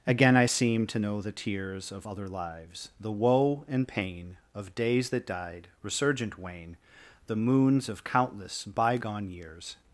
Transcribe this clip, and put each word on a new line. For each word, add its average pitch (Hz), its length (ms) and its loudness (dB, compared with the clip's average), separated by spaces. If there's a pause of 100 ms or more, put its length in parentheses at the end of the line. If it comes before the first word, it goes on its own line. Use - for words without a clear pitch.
Again 127 280 8
I 123 120 8
seem 117 420 2
to 117 120 -2
know 104 220 -2
the 104 120 -8
tears 95 580 -6
Of 98 160 -12
other 98 240 -8
lives, 85 600 -10 (100)
the 107 120 -6
woe 131 560 4
and 131 200 0
pain 90 480 -6 (180)
Of 95 220 -12
days 123 340 2
that 123 180 -4
died; 87 440 -10 (140)
resurgent 120 540 -2
wane 87 380 -12 (520)
The 110 100 -2
moons 135 500 4
of 101 160 -10
countless 104 640 -2
bygone 110 640 0
years. 85 480 -14 (160)